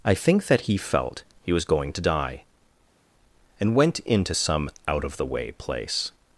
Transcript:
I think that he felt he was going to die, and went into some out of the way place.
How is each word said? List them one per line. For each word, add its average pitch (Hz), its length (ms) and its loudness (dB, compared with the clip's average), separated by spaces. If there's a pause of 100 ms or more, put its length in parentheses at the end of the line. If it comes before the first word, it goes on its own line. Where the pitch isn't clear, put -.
I 104 100 4
think 190 340 2
that 131 140 4
he 104 160 0
felt - 460 -2 (180)
he 87 120 -2
was 85 120 0
going 71 280 0
to - 80 -6
die, 78 440 -2 (1160)
and 110 160 2
went 156 240 4
into 98 360 0
some 76 360 0 (180)
out 73 160 -2
of 73 120 -8
the 67 100 -2
way 62 320 -6
place. - 540 -6 (260)